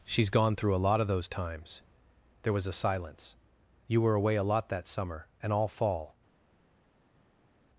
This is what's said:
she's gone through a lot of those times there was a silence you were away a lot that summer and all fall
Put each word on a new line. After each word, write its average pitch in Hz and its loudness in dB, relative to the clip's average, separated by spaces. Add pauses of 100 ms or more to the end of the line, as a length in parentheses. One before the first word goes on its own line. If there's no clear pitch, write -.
she's 107 2
gone 110 2
through 101 0
a - 0
lot 98 2
of 107 0
those 92 0
times 82 -8 (640)
there 110 0
was 98 0
a 95 -2
silence 92 -2 (520)
you 113 4
were 113 4
away 107 2
a 101 0
lot 104 0
that 92 -4
summer 87 -4 (140)
and 107 -2
all 104 0
fall 92 -4 (1600)